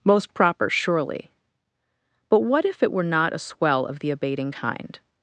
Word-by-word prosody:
Most 200 0 +3
proper, 175 -3 +3
surely. 165 -5 -1 1.0
But 215 -1 +6
what 285 +9 +2
if 390 -1 -3
it - - +3
were 185 -2 -1
not 165 -1 +1
a - - -6
swell 135 -5 0
of 135 +3 -9
the 150 - -4
abating 135 -1 -4
kind? 140 - -7
165 Hz, 170 wpm, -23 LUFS, 140-200 Hz, 1.0 s, But